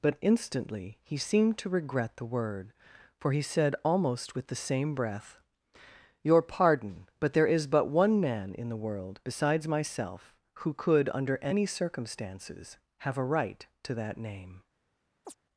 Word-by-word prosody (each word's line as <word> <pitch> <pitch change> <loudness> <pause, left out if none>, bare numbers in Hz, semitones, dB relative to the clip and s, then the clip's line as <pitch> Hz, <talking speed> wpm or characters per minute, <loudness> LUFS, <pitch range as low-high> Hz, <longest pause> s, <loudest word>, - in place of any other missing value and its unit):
But 150 -1 +2
instantly 115 - 0
he 150 - -6
seemed 215 +9 +3
to 205 - -5
regret 140 -10 -2
the 120 - -8
word, 110 -4 -5 0.5
for 150 - 0
he 145 +2 +1
said 145 0 +2
almost 155 -7 +1
with 130 0 -6
the 130 - -6
same 140 +3 -1
breath: 110 -5 -5 0.8
'Your 165 +2 +8
pardon, 130 - +2
but 150 -3 0
there 155 -1 +6
is 160 -2 +3
but 150 +1 +4
one 195 +8 +5
man 110 - -2
in 120 +3 -7
the 110 -2 -6
world 100 -2 -7
besides 150 +5 0
myself 150 -1 -4 0.2
who 160 - -2
could, 150 -2 +4
under 135 0 -1
any 200 +10 +1
circumstances, 120 - -7 0.2
have 135 -1 -4
a 135 - 0
right 150 +3 -2 0.2
to 135 - -5
that 110 -3 -6
name.' 95 -4 -12
135 Hz, 155 wpm, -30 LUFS, 110-155 Hz, 0.8 s, Your